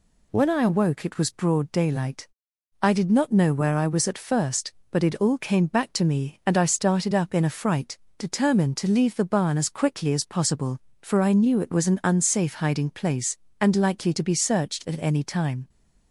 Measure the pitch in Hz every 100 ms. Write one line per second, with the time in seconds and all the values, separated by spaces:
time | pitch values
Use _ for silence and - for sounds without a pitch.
0 | _ _ _ 208 294 320 226 185 202 143
1 | 175 - 156 - 175 160 147 175 165 131
2 | 131 135 - _ _ _ _ _ 196 202
3 | 180 233 302 202 170 143 151 151 156 165
4 | 190 - - 254 143 131 - - _ 180
5 | 170 - 208 269 - 196 170 226 254 -
6 | 170 139 139 - - 180 175 - 196 185
7 | 196 196 175 175 160 - 220 151 131 -
8 | - _ - - 285 240 143 139 185 214
9 | 247 - 185 208 175 151 156 - 285 -
10 | 156 147 - 180 156 147 135 131 - _
11 | - 202 190 202 233 240 - 170 170 185
12 | 180 180 - 214 165 - 156 147 147 -
13 | 180 131 123 - - _ 202 196 190 190
14 | 180 156 175 170 - 214 143 - - 160
15 | 156 147 143 180 151 127 131 _ _ _
16 | _